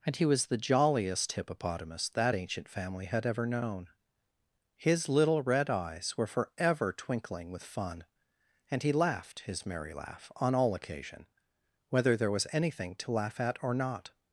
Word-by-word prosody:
And 150 - 0
he 170 - +3
was 140 -3 +5
the 125 - 0
jolliest 130 -6 +3
hippopotamus 85 -1 -4
that 120 +1 +2
ancient 90 -3 -4
family 95 -1 -7
had 110 +5 -2
ever 120 0 0
known. 120 -6 -3 0.9
His 165 -1 +2
little 155 +2 +5
red 130 +3 +3
eyes 85 -3 -2
were - - +1
forever 170 -2 +1
twinkling 95 -9 -6
with 90 - -10
fun, 85 -5 -7 0.7
and 135 -2 -1
he 150 0 +3
laughed 170 +3 0
his 95 -4 -6
merry 80 -5 -7
laugh - - -12
on 125 0 +2
all 125 -4 +4
occasion, 90 - -10 0.6
whether 125 -2 +5
there 110 -2 +1
was 100 -1 +1
anything 155 - -1
to 125 - -6
laugh 110 +2 -1
at 125 +1 -1
or 125 -2 -1
not. 130 -2 -3
120 Hz, 165 wpm, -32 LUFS, 95-135 Hz, 0.9 s, was